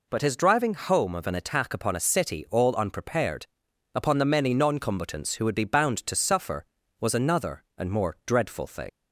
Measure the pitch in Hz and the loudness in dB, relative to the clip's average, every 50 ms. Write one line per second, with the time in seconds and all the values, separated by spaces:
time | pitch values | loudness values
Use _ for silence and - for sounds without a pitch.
0 | _ _ - 117 143 147 127 - 165 185 214 240 240 226 202 - - - 190 170 | _ _ -4 0 0 0 0 4 4 4 4 4 2 0 -2 -4 0 2 2 2
1 | 113 90 87 87 85 95 90 90 - - - 143 123 - - 95 - 104 90 82 | 2 0 -2 -4 -4 -2 -4 -4 -4 -2 -2 -2 -2 -2 -6 -4 -2 -2 -2 0
2 | - - - 95 87 - 87 78 - _ - 117 123 127 123 - 107 101 - - | 0 0 2 0 0 0 -4 -8 -6 _ 2 4 4 4 2 2 -2 -2 -4 -8
3 | - - - 165 143 90 73 - - _ _ _ _ _ _ _ _ _ _ - | -12 -4 -2 -2 0 0 -2 -6 -12 _ _ _ _ _ _ _ _ _ _ -2
4 | - 151 147 143 139 143 151 151 139 127 123 131 147 147 147 143 - 123 101 90 | 0 2 2 4 4 4 2 2 2 2 2 4 2 2 2 0 -2 -2 -2 -2
5 | 85 - - 76 71 - - - 113 110 101 - 110 104 - 147 156 143 117 - | -4 -6 -8 -8 -6 -8 -4 -2 -2 0 0 0 -2 2 2 2 2 2 -2 -4
6 | - - - - - - 196 185 - - 73 73 - _ _ _ _ _ _ _ | -6 -4 -4 -2 0 0 0 0 0 -6 -8 -8 -8 _ _ _ _ _ _ _
7 | 113 113 - 117 127 151 175 165 110 82 69 - _ _ _ - 92 90 101 107 | -2 0 0 0 2 2 0 0 -2 -4 -8 -10 _ _ _ -6 -4 -2 0 0
8 | 98 82 - _ _ - 117 123 107 - - - 67 - - - 64 50 _ _ | 0 -2 -4 _ _ 2 2 2 2 0 -6 -8 -8 -8 -8 -12 -12 -12 _ _
9 | _ _ | _ _